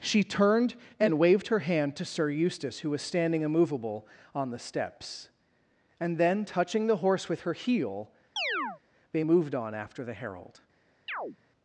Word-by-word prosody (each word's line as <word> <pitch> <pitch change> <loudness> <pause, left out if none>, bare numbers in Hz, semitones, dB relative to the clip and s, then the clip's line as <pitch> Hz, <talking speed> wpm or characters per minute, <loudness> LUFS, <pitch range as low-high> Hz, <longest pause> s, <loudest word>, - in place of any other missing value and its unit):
She 210 -2 +4
turned 215 +5 +4 0.3
and 185 -8 +4
waved 185 +5 +6
her 220 -2 +3
hand 150 -7 0
to 180 - -6
Sir 155 -3 -1
Eustace, 155 -5 -2
who 155 - -4
was 145 -1 -3
standing 165 -3 +1
immovable 140 -10 0 0.3
on 135 -2 -3
the 120 - -7
steps, - - -7 0.7
and 170 0 -2
then, 180 +5 +3
touching 190 +4 0
the 220 -2 +4
horse 190 0 +1
with 170 -2 -3
her 170 -1 -2
heel, 110 - -2 1.0
they 160 -1 0
moved 160 -3 +3
on 110 -3 -5
after 105 +5 -9
the 120 -1 -8
herald. 100 -8 -12
165 Hz, 155 wpm, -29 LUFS, 140-185 Hz, 1.0 s, waved